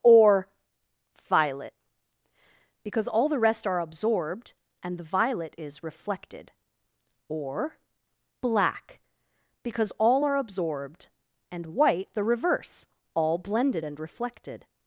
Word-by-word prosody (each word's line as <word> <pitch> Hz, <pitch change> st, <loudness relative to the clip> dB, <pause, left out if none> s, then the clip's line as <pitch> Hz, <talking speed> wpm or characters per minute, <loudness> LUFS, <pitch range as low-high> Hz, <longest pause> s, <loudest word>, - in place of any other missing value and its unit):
Or 215 Hz, -5 st, +9 dB, 0.8 s
"violet" 140 Hz, -3 st, +2 dB, 1.1 s
because 215 Hz, +1 st, -2 dB
all 240 Hz, +7 st, +3 dB
the 300 Hz, -, +1 dB
rest 225 Hz, -2 st, +3 dB
are 185 Hz, -2 st, +1 dB
absorbed, 175 Hz, +4 st, -2 dB, 0.3 s
and 180 Hz, 0 st, -6 dB
the 175 Hz, -, -10 dB
violet 190 Hz, 0 st, 0 dB
is 150 Hz, -1 st, -10 dB
reflected. 165 Hz, +5 st, -8 dB, 0.8 s
Or 155 Hz, -, -4 dB, 0.6 s
"black" 240 Hz, -, 0 dB, 0.6 s
because 225 Hz, -4 st, -2 dB
all 250 Hz, +6 st, +5 dB
are 280 Hz, -1 st, +2 dB
absorbed; 165 Hz, -, -4 dB, 0.4 s
and 170 Hz, -1 st, -7 dB
"white" 190 Hz, -, +2 dB
the 210 Hz, -, -1 dB
reverse, 240 Hz, +10 st, 0 dB, 0.3 s
all 160 Hz, 0 st, +2 dB
blended 210 Hz, -, 0 dB
and 150 Hz, 0 st, -8 dB
reflected. 235 Hz, +10 st, -8 dB
195 Hz, 110 wpm, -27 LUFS, 160-230 Hz, 1.1 s, Or